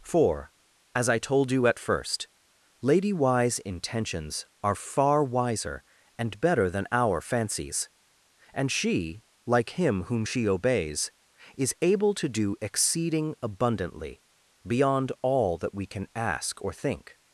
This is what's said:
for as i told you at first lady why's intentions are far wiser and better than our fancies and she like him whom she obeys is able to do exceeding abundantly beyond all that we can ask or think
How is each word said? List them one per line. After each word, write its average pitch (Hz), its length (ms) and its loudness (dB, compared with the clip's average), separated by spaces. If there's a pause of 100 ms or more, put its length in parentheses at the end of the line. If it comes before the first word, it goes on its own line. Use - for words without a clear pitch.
for 85 500 2 (420)
as 123 140 0
i 117 120 2
told 135 320 2
you 131 160 4
at 113 120 4
first - 480 -4 (540)
lady 185 320 4
why's 127 460 2
intentions 90 880 -6 (180)
are 101 120 2
far 147 480 2
wiser 120 600 -2 (340)
and 107 240 -4
better 143 280 4
than 98 220 -2
our 117 300 2
fancies - 680 -4 (640)
and 135 180 -2
she 104 520 -2 (220)
like 120 260 2
him 120 320 0
whom 113 220 -2
she 113 240 -2
obeys 95 640 0 (440)
is 131 260 0
able 202 340 4
to 175 120 -4
do 107 340 0
exceeding 156 800 -2
abundantly 95 800 -4 (440)
beyond 131 460 0 (100)
all 123 360 2
that - 160 -4
we 98 120 -6
can 95 300 -8
ask 110 480 -4
or 95 100 -4
think - 460 -8 (140)